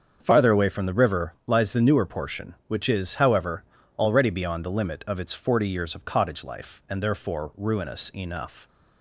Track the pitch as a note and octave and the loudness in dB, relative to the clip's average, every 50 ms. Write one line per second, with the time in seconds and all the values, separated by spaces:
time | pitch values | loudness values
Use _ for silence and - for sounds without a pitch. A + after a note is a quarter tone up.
0 | _ _ _ _ - - A2+ C3+ B2 A#2 G#2+ G2+ G2+ F#2+ - - F#2+ F#2 F#2 G#2+ | _ _ _ _ 2 6 6 6 8 6 6 6 4 2 0 -2 -4 -2 2 4
1 | B2+ A2 G2 F2 E2+ E2 - _ _ - A#2 A2+ A2+ G2+ - A#2+ A#2 C3 D3+ C3 | 4 4 2 -2 -4 -6 -10 _ _ 0 2 2 2 2 2 4 4 6 4 4
2 | F#2 - - G2 C#2+ C#2 - - F#2 - - _ _ _ A2 G#2+ - A#2+ A#2 G2+ | 2 0 -4 -8 -8 -8 -8 -10 -12 -14 -18 _ _ _ -6 -2 0 0 0 0
3 | F#2 - - - C#3+ C3 A2+ F#2+ E2 F2 E2 - _ _ _ _ _ _ _ - | 0 -4 0 4 4 4 4 4 0 -2 -8 -8 _ _ _ _ _ _ _ 0
4 | G#2+ G#2+ G#2+ C3+ C3 A#2 F2 F#2 F2+ E2+ E2+ E2+ E2+ F#2 F#2+ A2 G#2 F2 D2+ - | 0 2 4 4 2 2 0 -2 -4 -4 -4 -4 -6 -4 -4 -2 -2 -4 -6 -8
5 | - - G2+ F2+ F2+ - - - - C3 B2 A2+ G#2+ G2 F#2 F2 E2+ E2 - - | -6 -6 -6 -6 -4 -6 -8 -4 -2 0 2 2 2 0 -2 -4 -6 -6 -8 -10
6 | _ - - B2 G2+ E2+ D2+ - - C2 A#1+ - - - - - _ _ G2 F#2+ | _ -2 0 0 0 0 -4 -10 -10 -10 -12 -12 -14 -18 -20 -20 _ _ -6 -4
7 | G2 G#2+ G2+ - - G2+ E2+ D2+ D#2 D2 _ - G2+ A2 A2 G2+ E2+ C#2 A1+ - | -2 -2 -4 -4 -4 -6 -6 -4 -6 -8 _ -8 -4 -2 -2 -2 -4 -6 -6 -4
8 | - - - G2 F#2 E2+ E2+ E2+ B1 - - - - _ _ _ _ _ _ _ | -6 -6 -6 -8 -10 -8 -8 -10 -10 -12 -14 -20 -20 _ _ _ _ _ _ _